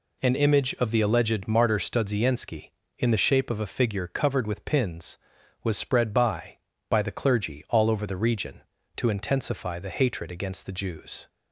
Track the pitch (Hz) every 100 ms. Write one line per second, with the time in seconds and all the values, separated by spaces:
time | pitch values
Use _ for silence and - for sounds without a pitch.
0 | _ _ 127 127 147 143 131 - 120 110
1 | 104 120 110 110 98 110 120 104 - 120
2 | 107 104 123 123 - 78 - _ _ _
3 | 123 110 - 135 131 107 104 - 123 98
4 | 90 - 147 131 107 104 - 147 101 85
5 | - - _ _ _ _ 117 107 - 123
6 | 117 110 120 85 - - _ _ _ 110
7 | 101 - 139 123 - 73 - 113 110 107
8 | 98 92 117 113 69 - _ _ _ -
9 | 117 101 - 135 - 117 - 87 95 -
10 | 127 - 80 87 98 92 - 95 95 80
11 | - - - _ _